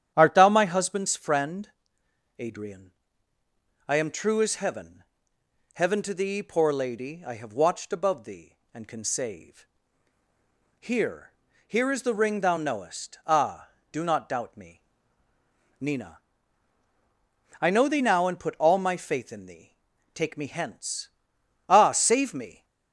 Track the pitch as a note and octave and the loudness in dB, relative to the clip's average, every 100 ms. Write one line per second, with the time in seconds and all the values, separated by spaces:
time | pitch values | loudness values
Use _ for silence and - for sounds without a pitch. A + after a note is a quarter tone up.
0 | _ - D#3+ F#3 G3 G#3+ G3+ F#3 F3+ G3+ | _ 4 6 8 8 8 2 0 -2 -4
1 | G3 - - C#3+ C#3+ F#3 G#3 _ _ _ | -4 -6 -2 -2 -2 -8 -12 _ _ _
2 | _ _ _ - A#2 G#2 G#2 F#2+ F#2+ _ | _ _ _ -12 -10 -10 -14 -14 -20 _
3 | _ _ _ _ _ _ _ _ - D3 | _ _ _ _ _ _ _ _ -2 -2
4 | D#3 - G#3 A3 A3 - G3 G#2+ E2 F2 | -2 -2 -2 0 0 0 -4 -6 -16 -20
5 | _ _ _ _ _ _ _ - F3 G#3 | _ _ _ _ _ _ _ -4 -2 -2
6 | G3 F3+ G3 G3+ G3 E3 D#3 C#3 C3 A#2 | -4 -6 -4 -6 -4 0 2 0 -4 -6
7 | C3 E3 E3 A2+ A2+ A2 D#3+ F3+ - F#3 | -10 -12 -12 -12 -10 2 2 2 -8 -2
8 | G3 D3 A2 F2+ D#2+ _ _ B2 A2 A2+ | -2 -2 -10 -18 -20 _ _ -18 -14 -8
9 | G#2+ - B2 F2 E2 - _ _ _ _ | -6 -4 -6 -10 -20 -20 _ _ _ _
10 | _ _ _ _ _ _ _ _ - A#3+ | _ _ _ _ _ _ _ _ -4 -2
11 | C#3 D#2 - _ _ _ _ G#3+ B3+ C4+ | -2 -6 -20 _ _ _ _ -2 0 -2
12 | B3 G#3 G#3+ G#3 F3+ E3+ D3+ A2 E2+ - | -4 0 -2 0 0 0 -2 -6 -10 -16
13 | - - - D#3 A#2 F2 - _ _ D3 | -16 -14 2 2 2 -4 -20 _ _ -6
14 | E3+ D3+ A2+ B2+ A2 - F2 - _ _ | -2 -2 -2 -6 -6 -14 -20 -20 _ _
15 | _ _ _ _ _ _ _ _ C#3 C3+ | _ _ _ _ _ _ _ _ -6 -6
16 | F2+ E2 _ _ _ _ _ _ _ _ | -8 -20 _ _ _ _ _ _ _ _
17 | _ _ _ _ _ - E3 G#3 C#4 D4 | _ _ _ _ _ -2 0 2 2 2
18 | B3 F3+ F3+ F3+ E3 - D#3 G3 F#3 F3+ | 2 2 2 -2 -8 2 2 4 0 -4
19 | - C#3 A2+ G#2+ F#2 E2 - _ _ _ | -4 -6 -6 -16 -16 -20 -20 _ _ _
20 | _ - D#3+ - C#3+ E3 D3 F2 - - | _ -6 -6 -6 -10 -8 -10 -8 -10 -10
21 | - _ _ _ _ _ - G3 F3 B2 | -12 _ _ _ _ _ 6 8 8 4
22 | - B3 C4+ C#3+ G#2 - _ _ _ | 2 2 0 -6 -12 -16 _ _ _